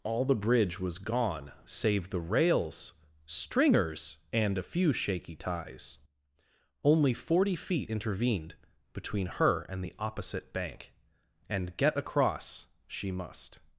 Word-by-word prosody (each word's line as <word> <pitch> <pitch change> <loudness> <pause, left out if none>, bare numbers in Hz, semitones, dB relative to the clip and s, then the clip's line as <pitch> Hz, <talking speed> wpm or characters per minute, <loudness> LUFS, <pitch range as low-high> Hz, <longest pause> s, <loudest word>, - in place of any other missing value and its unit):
All 115 +4 0
the 135 0 +4
bridge 105 -4 +2
was 90 -2 -1
gone 100 - -2
save 100 -4 +1
the 95 -3 -2
rails, 85 - +2 0.3
stringers 80 0 +3
and 105 -4 +2
a 95 - -2
few 170 - +2
shaky 90 -7 -2
ties. 85 -5 -5 0.8
Only 145 -3 +5
forty 180 +9 +2
feet 165 -9 -2
intervened 110 -4 -2 0.4
between 100 -3 -3
her - - +2
and 95 -1 -7
the 90 - -8
opposite 110 0 -2
bank, - - -7 0.6
and 90 -2 -3
get - - +3
across - - +1 0.2
she 95 -1 -5
must. 90 -4 -5
100 Hz, 125 wpm, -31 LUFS, 90-120 Hz, 0.8 s, Only